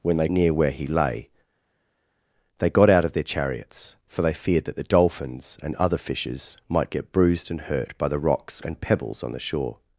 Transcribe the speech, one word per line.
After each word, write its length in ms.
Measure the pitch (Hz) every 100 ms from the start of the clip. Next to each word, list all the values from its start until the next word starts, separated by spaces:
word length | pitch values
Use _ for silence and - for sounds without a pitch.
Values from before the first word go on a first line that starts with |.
When 160 | 85 82
they 100 | 80
near 240 | 90 87
where 180 | 78 73
he 160 | 67 69
lay, 420 | 80 71 55 - _ _ _ _ _ _ _ _ _ _ _ _ _
they 140 | 87
got 180 | 101 104
out 160 | 90
of 80 | 82
their 100 | 80
chariots, 720 | 73 76 69 60 - - - - _
for 160 | -
they 100 | 82
feared 320 | 78 - 85
that 100 | -
the 80 | -
dolphins 760 | 71 92 87 - 69 64 - -
and 140 | 76
other 220 | - 90 82
fishes 600 | - 67 - 65 - - _
might 220 | 85 -
get 220 | 76 -
bruised 400 | 95 90 85 -
and 100 | 82
hurt 340 | - 69 57 -
by 80 | 73
the 100 | 73
rocks 440 | 76 67 - -
and 200 | - -
pebbles 420 | - 107 53 -
on 80 | 60
the 80 | 62
shore. 380 | - 76 64 53 _